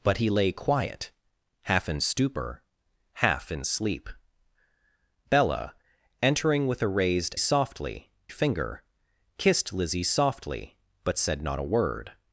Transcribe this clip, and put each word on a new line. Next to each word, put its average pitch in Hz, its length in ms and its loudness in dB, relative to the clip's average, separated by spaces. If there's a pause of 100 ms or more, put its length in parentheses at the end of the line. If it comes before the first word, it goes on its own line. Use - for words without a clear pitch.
But 98 140 2
he 110 120 2
lay 101 220 4
quiet, - 600 -2 (520)
half 92 240 0
in 76 140 -2
stupor, 69 640 -2 (500)
half 85 380 0
in 71 120 -4
sleep. - 460 -2 (1200)
Bella, 82 440 2 (480)
entering 143 460 2
with 123 140 -2
a 113 60 2
raised 92 500 2
softly 73 760 -2 (180)
finger, 82 540 -2 (540)
kissed - 360 2
Lizzie 90 300 -2
softly, 73 760 -2 (260)
but - 140 0
said 76 240 0
not 69 180 -4
a 69 40 -4
word. 73 500 -2 (200)